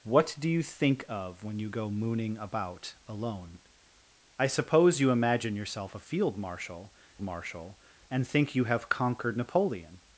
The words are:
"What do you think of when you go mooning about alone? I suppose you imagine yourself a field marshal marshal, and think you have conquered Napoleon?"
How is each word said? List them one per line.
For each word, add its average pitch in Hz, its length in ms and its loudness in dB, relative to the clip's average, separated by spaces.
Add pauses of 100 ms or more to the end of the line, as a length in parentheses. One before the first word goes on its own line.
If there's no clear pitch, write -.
"What 120 360 4
do 151 100 0
you 165 140 2
think 139 440 0
of 92 360 -8
when 107 160 -6
you 107 100 -4
go 107 200 -4
mooning 110 480 -2
about 98 580 -6 (120)
alone? 101 520 -8 (800)
I 135 80 4
suppose 160 520 6
you 135 120 6
imagine 117 440 2
yourself 101 380 -8
a 98 60 -12
field 151 380 -2
marshal 92 540 -10 (300)
marshal, 87 560 -8 (320)
and 131 180 0
think 147 280 2
you 123 100 4
have 117 240 0
conquered 120 500 0
Napoleon?" 113 640 -2 (180)